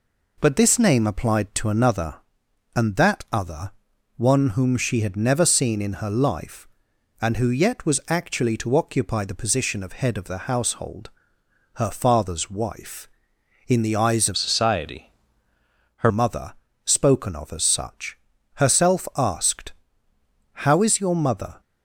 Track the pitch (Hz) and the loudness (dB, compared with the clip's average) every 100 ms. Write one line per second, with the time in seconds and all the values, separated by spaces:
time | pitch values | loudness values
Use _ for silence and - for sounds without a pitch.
0 | _ _ _ _ 151 139 226 - 220 127 | _ _ _ _ 2 4 4 4 4 4
1 | 107 101 113 107 101 - 110 107 123 107 | 2 0 0 0 0 -4 0 2 2 2
2 | 80 - _ _ _ _ _ - 113 98 | -6 -10 _ _ _ _ _ -2 0 2
3 | 185 196 - 113 85 76 - - _ _ | 2 2 -4 -6 -6 -10 -14 -16 _ _
4 | _ - 120 139 139 104 127 123 - 120 | _ -2 2 4 2 0 0 0 -2 -2
5 | 107 98 117 143 165 - 123 107 101 95 | -2 -2 0 2 2 2 0 -2 -4 -6
6 | 107 110 135 82 - - - _ _ _ | -4 0 0 -2 -10 -18 -20 _ _ _
7 | _ _ 113 110 123 127 202 247 - 143 | _ _ -4 0 -2 2 0 0 -2 -2
8 | - 170 - - 117 110 120 139 - 139 | -2 -4 -4 -4 -2 -2 0 0 0 -4
9 | 117 110 98 95 117 135 - 104 92 - | -2 -4 -4 -6 -2 -2 -2 -6 -10 -4
10 | 127 101 90 92 - 123 113 - 78 80 | -2 -2 -8 -10 -4 -2 -2 -6 -12 -14
11 | 104 _ _ _ _ _ _ - 107 - | -18 _ _ _ _ _ _ -6 -6 0
12 | 127 117 92 85 - 98 110 - - - | 4 4 2 -6 -8 -4 -6 -6 -16 -18
13 | - _ _ _ _ _ - 120 110 107 | -18 _ _ _ _ _ 0 0 2 2
14 | 113 117 107 - - - 113 95 76 67 | 2 2 0 -2 -2 0 2 0 -4 -14
15 | _ _ _ _ _ _ _ _ _ _ | _ _ _ _ _ _ _ _ _ _
16 | 117 104 120 71 67 - _ _ - - | 2 2 0 -2 -10 -16 _ _ -2 2
17 | 143 135 104 76 73 82 - - 62 _ | 4 4 0 -10 -12 -4 -2 -2 -4 _
18 | - - _ _ _ - 135 - 175 185 | -16 -16 _ _ _ 0 2 4 4 2
19 | - - 117 80 - - - - _ _ | -2 -2 -2 2 0 0 -14 -20 _ _
20 | _ _ _ _ _ - 143 160 220 - | _ _ _ _ _ -4 2 4 4 2
21 | 190 175 147 104 - - _ _ | 0 0 0 -2 -8 -16 _ _